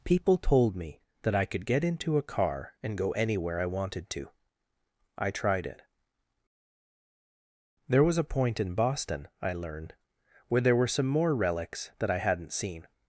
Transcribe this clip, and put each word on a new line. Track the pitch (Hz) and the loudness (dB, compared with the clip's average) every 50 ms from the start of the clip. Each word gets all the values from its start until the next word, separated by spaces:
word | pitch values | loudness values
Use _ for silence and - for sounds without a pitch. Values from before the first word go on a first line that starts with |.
| _ | _
People | - 180 180 - 190 185 | 2 2 4 4 2 2
told | 180 - - 143 131 123 113 92 | 4 4 6 6 6 6 4 0
me | 90 85 78 71 _ _ _ _ _ - | -4 -8 -10 -12 _ _ _ _ _ -2
that | 110 101 | 0 2
I | 98 98 | 2 0
could | - - 95 90 | 0 -4 -6 -2
get | - 117 143 165 | 0 0 0 0
into | 175 170 165 - 165 151 | -2 -2 -2 -2 0 0
a | 147 139 | 0 0
car | - - - 95 82 71 69 - - _ _ | -2 -2 0 0 0 0 -4 -8 -12 _ _
and | - - 104 | -6 -6 -4
go | 92 92 95 | -2 -2 -2
anywhere | - 104 113 110 110 95 82 85 85 85 | 0 0 0 0 0 -2 -2 -2 -2 -2
I | 90 | -2
wanted | 90 92 95 98 95 - 90 82 _ | -2 -2 -4 -4 -4 -6 -10 -10 _
to. | - 73 67 - _ _ _ _ _ _ _ _ _ _ _ _ _ _ _ _ _ - | -10 -10 -10 -12 _ _ _ _ _ _ _ _ _ _ _ _ _ _ _ _ _ -4
I | 101 98 | -4 -4
tried | 98 - - 104 95 92 87 | -4 -2 0 0 0 0 -2
it. | - - - _ _ _ _ _ _ _ _ _ _ _ _ _ _ _ _ _ _ _ _ _ _ _ _ _ _ _ _ _ _ _ _ _ _ _ _ _ _ _ _ _ - | -6 -10 -12 _ _ _ _ _ _ _ _ _ _ _ _ _ _ _ _ _ _ _ _ _ _ _ _ _ _ _ _ _ _ _ _ _ _ _ _ _ _ _ _ _ 2
There | 127 135 147 | 4 4 4
was | 170 165 170 | 4 2 0
a | 151 | -2
point | - - 135 131 120 110 - | -2 0 0 0 0 0 -2
in | 104 90 90 | -4 -2 0
Boston, | 107 113 127 139 - - - 80 71 - - _ _ | 0 0 0 0 -4 -6 -6 -8 -8 -8 -14 _ _
I | - 95 | -6 -6
learned, | 90 87 85 80 76 78 78 - - _ _ _ _ _ _ _ _ - _ _ | -4 -4 -8 -8 -8 -10 -12 -14 -16 _ _ _ _ _ _ _ _ -20 _ _
where | 120 123 | 0 4
there | 123 127 120 | 4 4 4
were | 120 127 120 | 4 2 2
some | - - 135 | 0 0 0
more | 131 139 156 170 165 147 | 0 2 2 2 2 2
relics | 117 95 87 85 85 82 - - - - - _ _ | 2 2 0 0 -2 -6 -8 -10 -14 -14 -14 _ _
that | 113 101 | -2 0
I | 92 90 | 0 0
hadn't | 92 104 90 87 82 76 | 2 0 0 0 -2 -10
seen. | - - - 98 85 82 - _ _ _ _ | -8 -6 -6 -6 -8 -10 -16 _ _ _ _